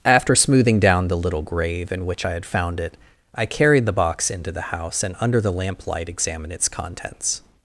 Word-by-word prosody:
After 130 +2 +6
smoothing 125 -4 +6
down 90 -3 +4
the 85 - -1
little 85 -3 -3
grave 85 +2 -4
in 90 -1 -5
which 90 - -4
I 95 - -2
had 85 +3 -7
found 85 -1 -3
it, 85 -1 -7 0.4
I - - -2
carried 150 -5 +4
the 105 - 0
box 85 -2 +1
into - - -8
the - - -8
house, 85 +3 -3
and 90 -4 -5
under 120 +1 +2
the 100 -4 -1
lamplight 90 -2 -6
examined 80 -1 -4
its - - +1
contents. - - -5
90 Hz, 205 wpm, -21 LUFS, 85-105 Hz, 0.4 s, After